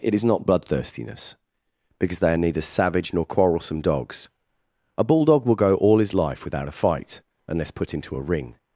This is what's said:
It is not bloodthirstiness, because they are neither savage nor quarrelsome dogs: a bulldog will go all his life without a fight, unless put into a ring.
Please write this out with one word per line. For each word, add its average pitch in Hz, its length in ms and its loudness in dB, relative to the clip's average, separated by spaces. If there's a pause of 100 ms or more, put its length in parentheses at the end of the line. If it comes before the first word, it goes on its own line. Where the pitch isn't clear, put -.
It 110 140 0
is 104 100 2
not 113 220 2
bloodthirstiness, 67 880 -4 (640)
because 90 180 -2
they 82 160 2
are 82 40 0
neither 82 240 0
savage 90 520 0
nor 85 100 0
quarrelsome 82 580 0
dogs: - 480 -4 (680)
a 113 60 2
bulldog 151 420 4
will 117 160 4
go 98 140 4
all 107 240 4
his 101 160 0
life 76 280 -2
without 69 240 -6
a 73 40 -10
fight, - 500 -2 (260)
unless 80 220 -4
put - 240 -8
into 71 220 -8
a 67 60 -6
ring. 69 340 -4 (200)